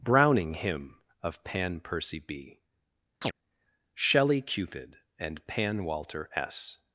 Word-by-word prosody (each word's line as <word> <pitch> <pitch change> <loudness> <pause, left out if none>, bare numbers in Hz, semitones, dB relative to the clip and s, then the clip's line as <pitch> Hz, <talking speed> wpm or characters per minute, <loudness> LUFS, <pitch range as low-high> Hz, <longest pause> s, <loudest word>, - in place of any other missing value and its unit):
BROWNING 125 - +7
Hymn 75 -8 -4 0.2
of - - -6
Pan 90 -3 -2
PERCY 80 0 -2
B. 70 -3 -11 1.3
SHELLEY 140 0 +6
Cupid 100 - -5 0.2
and 80 0 -7
Pan 105 -2 -1
WALTER 75 -1 -5
S. - - -1
90 Hz, 105 wpm, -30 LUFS, 80-120 Hz, 1.3 s, BROWNING